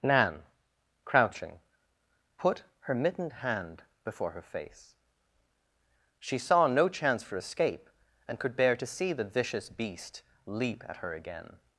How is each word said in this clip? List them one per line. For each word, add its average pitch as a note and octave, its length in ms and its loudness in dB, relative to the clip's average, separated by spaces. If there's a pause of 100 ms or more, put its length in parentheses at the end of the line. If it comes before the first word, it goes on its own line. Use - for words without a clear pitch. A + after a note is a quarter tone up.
Nan, A#2 360 6 (640)
crouching, E2+ 540 2 (760)
put - 260 0 (180)
her C3 140 -4
mittened D#3+ 380 -2
hand F#2+ 500 -6 (200)
before F#2+ 280 -6
her E2+ 100 -12
face. - 540 -14 (1200)
She - 180 -4
saw F3 300 6
no C#3+ 220 4
chance C3+ 340 0
for - 140 -8
escape G2 520 -2 (400)
and A#2+ 120 -8
could A#2+ 160 -2
bear B2+ 200 4
to B2+ 100 -6
see F#3 260 -4
the B2 120 -2
vicious A2 460 -2
beast - 520 -8 (240)
leap A2 420 -4
at - 100 -10
her F2 160 -6
again. E2 420 -12 (240)